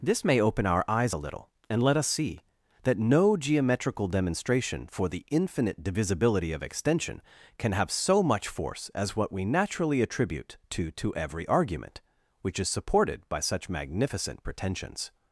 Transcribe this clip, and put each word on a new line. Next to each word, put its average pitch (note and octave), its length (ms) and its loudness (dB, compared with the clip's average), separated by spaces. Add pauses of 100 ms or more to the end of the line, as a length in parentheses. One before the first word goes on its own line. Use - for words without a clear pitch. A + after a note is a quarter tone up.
This F#3 220 0
may C3 160 6
open G#2+ 240 4
our F2+ 220 4
eyes A2+ 260 2
a F#2 60 -4
little, D2 320 -8 (200)
and A#2 140 2
let C#3 140 6
us D3 100 2
see, B2+ 320 -4 (440)
that B2+ 140 4
no D#3 380 6
geometrical C3+ 720 2
demonstration F#2 800 0
for F#2 220 -2
the F2+ 200 -6
infinite C#3+ 540 0
divisibility F#2+ 720 2
of C#2+ 100 -6
extension - 580 -2 (360)
can G#2+ 160 0
have F#2 180 0
so G3 320 2
much A#2+ 240 0
force - 480 -8
as G2+ 220 -2
what G#2 160 -2
we F#2+ 100 -4
naturally D3+ 580 0
attribute E2+ 540 -2 (140)
to D#2+ 220 -4
to - 240 -4
every D#2+ 320 -6
argument, F#2 520 0 (440)
which G2 180 -2
is F#2 80 -2
supported - 580 0
by D2+ 140 -4
such - 280 -4
magnificent E2 760 -4
pretensions. - 680 -8 (220)